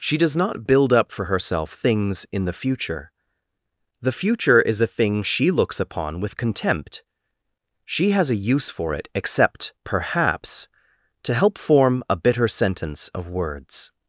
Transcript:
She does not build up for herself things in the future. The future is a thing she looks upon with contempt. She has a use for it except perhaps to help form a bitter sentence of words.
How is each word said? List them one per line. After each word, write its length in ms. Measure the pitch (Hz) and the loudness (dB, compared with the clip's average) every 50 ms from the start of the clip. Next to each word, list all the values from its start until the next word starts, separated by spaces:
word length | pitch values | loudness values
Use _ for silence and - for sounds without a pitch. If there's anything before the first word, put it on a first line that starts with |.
| - | -2
She 140 | - 151 | -2 0
does 180 | 151 170 156 139 | 2 2 2 2
not 300 | 165 180 214 - - 113 | 0 -2 -2 -4 -6 2
build 260 | 101 131 135 139 127 | 4 4 4 6 6
up 200 | 123 117 110 _ | 4 4 4 _
for 140 | - - 98 | -4 -8 -2
herself 480 | 85 95 92 - - 92 82 80 - - | -2 0 -2 0 0 -2 -2 -2 -4 -10
things 520 | - - 127 110 107 101 98 95 - - _ | -2 0 0 2 2 0 0 -2 -4 -6 _
in 140 | - 101 95 | -4 -2 -2
the 80 | 90 85 | -2 -4
future. 580 | - - 135 131 - - - 82 76 71 - _ _ _ _ _ _ _ _ _ _ _ _ _ _ _ _ _ _ | -4 -4 -4 -2 -2 -4 -6 -6 -8 -10 -16 _ _ _ _ _ _ _ _ _ _ _ _ _ _ _ _ _ _
The 120 | - 127 127 | -4 -4 -2
future 480 | - - 202 233 226 - - 127 117 | 0 0 0 0 2 4 4 4 4
is 180 | - - 107 101 | 4 0 2 2
a 80 | 113 | 0
thing 360 | 110 - - 113 104 104 104 101 | -2 2 0 0 2 2 0 0
she 280 | - - - 131 175 | -2 0 2 0 2
looks 260 | 180 120 95 - - | 2 2 0 0 -2
upon 440 | - 95 _ - 87 80 76 78 87 | -6 -6 _ -4 -6 -6 -4 -4 -6
with 160 | 95 107 - | -6 -6 -6
contempt. 640 | - 120 117 104 - - 202 107 78 69 - - - _ _ _ _ _ _ _ _ _ _ _ _ _ _ _ _ _ | -4 -4 -2 -2 -2 -2 -2 -2 -2 -4 -10 -16 -18 _ _ _ _ _ _ _ _ _ _ _ _ _ _ _ _ _
She 280 | - - - 175 208 | -8 -2 0 2 2
has 180 | 202 202 175 135 | 4 2 2 2
a 80 | 123 | 0
use 320 | 101 98 113 131 143 - - | 0 2 2 0 0 0 -4
for 240 | - - 82 80 76 | -6 -4 -4 -4 -4
it 160 | 73 - - _ | -4 -6 -6 _
except 600 | 101 - - - - 120 - _ - - - _ _ _ | -4 -4 -2 4 4 4 4 _ -4 -8 -8 _ _ _
perhaps 880 | - 107 92 85 - - 175 160 104 78 - - - - - - _ _ _ _ _ _ _ _ _ _ _ - | -4 -4 -4 -4 -2 -2 0 0 0 0 -2 -4 -4 -4 -4 -4 _ _ _ _ _ _ _ _ _ _ _ -4
to 100 | - 123 | -2 0
help 240 | 120 175 214 _ | 2 2 2 _
form 440 | - - - 156 139 135 127 127 127 - - | -2 2 4 4 6 6 4 2 0 0 -2
a 60 | 98 | -2
bitter 320 | 87 - 120 120 117 120 | 2 2 2 2 4 0
sentence 600 | 110 - - 117 95 92 - - 78 73 - - - | 0 2 0 0 0 0 -2 -6 -8 -6 -8 -8 -8
of 180 | - 90 87 | -8 -10 -10
words. 640 | 85 87 92 87 78 73 71 67 _ - - - - _ _ _ | -6 -4 -4 -4 -4 -6 -10 -10 _ -6 -6 -6 -6 _ _ _